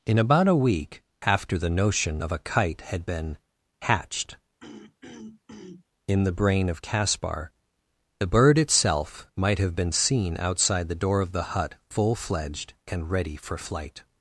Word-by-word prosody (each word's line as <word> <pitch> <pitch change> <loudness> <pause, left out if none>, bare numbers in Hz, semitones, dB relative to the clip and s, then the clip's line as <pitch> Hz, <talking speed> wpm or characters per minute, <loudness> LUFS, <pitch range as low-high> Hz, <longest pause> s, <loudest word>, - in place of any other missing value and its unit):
In 110 0 +2
about 145 - +5
a 190 - +6
week 120 - 0 0.2
after - - +1
the 85 - -2
notion 85 -4 +1
of 80 +2 -6
a 80 - -3
kite - - -1
had 85 -2 -7
been 80 -4 -6 0.4
"hatched" - - -1 1.7
in 100 0 +2
the 95 - +1
brain 95 0 +2
of 80 -2 -5
Caspar, 105 -3 -2 0.7
the 100 - 0
bird 130 - +7
itself 105 - +3
might 100 +1 +1
have 95 -3 -1
been 85 -2 -2
seen 95 -4 +2
outside 90 -1 +1
the 85 - -4
door 100 +3 0
of 90 -2 -6
the 85 -2 -3
hut - - -4
full 110 +1 +1
fledged 75 -8 -6
and 85 -2 -7
ready 90 -5 -3
for 75 - -9
flight! - - -10
95 Hz, 155 wpm, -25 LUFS, 85-105 Hz, 1.7 s, bird